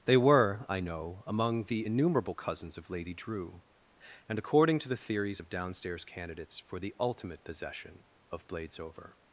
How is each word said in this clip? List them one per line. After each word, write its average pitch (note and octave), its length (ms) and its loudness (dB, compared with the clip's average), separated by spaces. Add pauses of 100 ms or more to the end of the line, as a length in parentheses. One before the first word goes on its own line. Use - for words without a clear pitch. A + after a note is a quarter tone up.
They C3 120 8
were, A#2+ 500 6
I F#2+ 120 -2
know, F2 480 -6
among A2+ 380 0
the A2 200 -2
innumerable A#2 500 2
cousins - 420 -6
of - 140 -14
Lady F2 240 -6
Drew, F2+ 480 -8 (680)
and G#2+ 100 -2
according D#3 420 6
to - 80 -12
the B2+ 80 0
theories G2+ 440 -2
of E2+ 100 -12
downstairs F2+ 560 -6
candidates E2+ 540 -10
for - 200 -10
the F#2+ 220 -8
ultimate A2+ 440 -4
possession - 640 -10 (240)
of - 160 -10
Bladesover. E2 680 -10 (180)